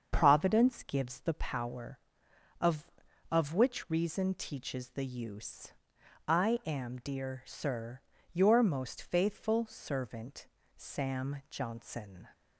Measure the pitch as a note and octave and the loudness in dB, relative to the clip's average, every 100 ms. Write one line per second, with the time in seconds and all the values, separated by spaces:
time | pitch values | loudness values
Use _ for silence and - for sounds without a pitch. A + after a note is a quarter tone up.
0 | _ - D3+ D3+ F#3 G#3+ B3+ - - C#3 | _ 6 8 8 6 4 4 2 -4 -4
1 | B2 - - D#3 - B2+ A#2+ B2+ A#2 B2 | -4 -4 -4 -2 -2 -2 -4 -6 -10 -14
2 | _ _ _ _ _ - F3 D#3 - _ | _ _ _ _ _ 0 0 0 -8 _
3 | _ _ - E3 C#3+ E3+ C4 - - D#3+ | _ _ -2 -2 0 2 2 2 -2 -2
4 | E3 - F#3+ F#3 - C#3 - B2+ B2 - | 0 -2 -2 -4 -6 -8 -6 -8 -6 -6
5 | C3+ B2 A2+ G#2 - - - _ _ _ | -6 -4 -6 -8 -12 -14 -20 _ _ _
6 | - - - E3+ G#3 A#3+ - C#3+ B2 B2+ | -20 -12 0 2 2 0 -2 -4 -4 -8
7 | - C3+ C3+ C3 - - D3+ A#2+ A2+ B2+ | -6 -4 -4 -8 -12 -4 -2 -2 -6 -12
8 | _ _ _ E3+ G3 A#3 A3 C#3+ C3 - | _ _ _ 2 6 6 4 2 -4 -10
9 | - F3 G3+ - - A3+ A#3 - - C3+ | 0 2 2 -2 0 0 -2 -10 -4 -4
10 | B2 A2+ A#2 - - _ _ - - - | -4 -8 -10 -14 -20 _ _ -20 -10 -4
11 | C3+ C3 C3+ C#3+ _ - A#2+ A#2 - A#2+ | -2 -2 -4 -6 _ -6 -6 -6 -10 -10
12 | G2+ F#2 G#2+ _ _ | -10 -16 -18 _ _